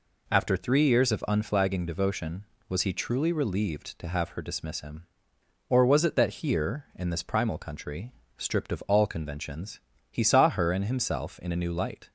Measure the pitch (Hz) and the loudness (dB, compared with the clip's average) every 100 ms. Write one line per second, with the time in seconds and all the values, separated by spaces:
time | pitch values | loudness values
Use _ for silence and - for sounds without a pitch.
0 | _ _ _ 101 - 95 - 135 151 120 | _ _ _ 0 2 -2 2 4 6 4
1 | 127 107 - 104 107 101 95 92 87 82 | 4 0 2 0 2 2 2 0 -2 0
2 | 98 - 80 87 104 _ _ 92 98 90 | 0 0 -6 -6 -10 _ _ -2 -2 -4
3 | - 123 160 165 123 92 104 73 - - | -2 0 0 0 0 0 -2 -4 -8 -10
4 | 85 90 85 - 80 - 80 - 73 78 | -2 -2 -2 -4 -6 -6 -6 -8 -10 -12
5 | - _ _ _ _ _ _ 127 127 147 | -14 _ _ _ _ _ _ 4 6 4
6 | 160 - 104 - 156 87 78 143 - - | 4 2 0 0 0 0 0 -4 -10 -6
7 | 87 82 - 110 117 80 - 76 - 76 | -2 -2 -2 -2 0 -4 -8 -10 -8 -8
8 | 117 - _ _ - 104 - 82 - 104 | -10 -14 _ _ -2 -2 -2 -6 2 2
9 | 104 - 73 73 - 71 101 - _ _ | 2 0 -6 -6 -8 -8 -10 -12 _ _
10 | _ - 110 131 156 98 85 95 101 127 | _ -2 2 4 4 4 2 2 -2 -4
11 | - 69 76 - 90 87 87 85 98 - | -2 -4 -4 -6 -4 -2 -2 -2 -4 -6
12 | - | -16